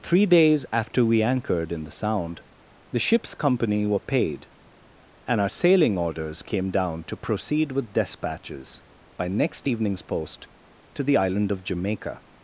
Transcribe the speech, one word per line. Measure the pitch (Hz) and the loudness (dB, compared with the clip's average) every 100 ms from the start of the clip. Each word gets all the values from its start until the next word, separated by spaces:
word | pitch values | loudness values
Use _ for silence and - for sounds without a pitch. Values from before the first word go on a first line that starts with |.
Three | - 185 | 2 2
days | 202 170 156 151 131 | 6 6 6 4 0
after | 117 110 - | -2 0 2
we | 113 113 | 4 4
anchored | 110 127 - 87 82 | 4 0 0 -2 -2
in | 82 | -6
the | 78 | -6
Sound, | - 107 107 82 85 - - - - - | -6 -2 -2 -4 -8 -16 -20 -20 -20 -6
the | 123 | -2
ship's | - 226 - | 2 2 0
company | - 147 127 110 104 | -2 0 0 0 0
were | 104 101 | 2 0
paid, | - 135 92 69 - - - - - - - - - | 0 0 0 -4 -12 -20 -20 -20 -20 -20 -20 -14 -2
and | 113 | 0
our | 98 | 0
sailing | - 175 185 143 95 | 2 4 4 4 2
orders | 87 78 78 78 | -2 -2 -6 -8
came | - 98 95 | -4 -2 0
down | 95 90 82 | 0 -2 -4
to | 80 104 | -8 -8
proceed | - 104 - 151 151 | -4 -4 -2 -2 0
with | 131 127 | -2 -2
despatches, | 113 101 - 82 80 - 69 65 - - - - - | -2 -2 -4 -6 -6 -10 -12 -12 -16 -18 -20 -20 -6
by | 90 | -4
next | 101 165 - 143 | 0 -2 -2 -4
evening's | 113 107 95 | 0 -2 -2
post, | - 87 78 - - - - - - | -4 -4 -4 -10 -16 -20 -20 -20 -14
to | - | -4
the | 135 131 | 2 2
island | 95 98 101 | 2 0 0
of | 95 | -2
Jamaica. | 92 87 95 107 82 - - - | -4 -2 -2 -4 -6 -10 -16 -20